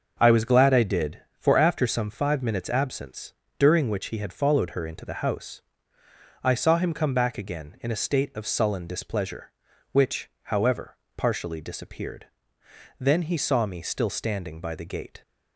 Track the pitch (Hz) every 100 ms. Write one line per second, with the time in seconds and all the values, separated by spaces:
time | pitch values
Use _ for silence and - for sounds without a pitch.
0 | _ _ 120 117 110 127 135 127 104 92
1 | 76 82 _ _ - 135 160 - 123 -
2 | 107 - 143 147 117 104 - 123 139 -
3 | 65 - - _ _ _ 143 165 127 101
4 | - 107 101 - 143 147 90 - 80 80
5 | - - 139 87 - - _ _ _ _
6 | _ _ - _ 131 127 165 170 175 160
7 | 147 127 123 117 95 85 76 - 120 110
8 | - 135 139 - - - 107 98 85 92
9 | - 110 95 - - _ _ _ _ 139
10 | 131 - - _ - 104 117 123 - _
11 | _ - 123 107 87 80 76 - - -
12 | 78 55 - _ _ _ _ - - _
13 | 127 165 160 170 - 127 104 90 - -
14 | 110 - 117 101 82 80 82 82 87 85
15 | - - _ _ _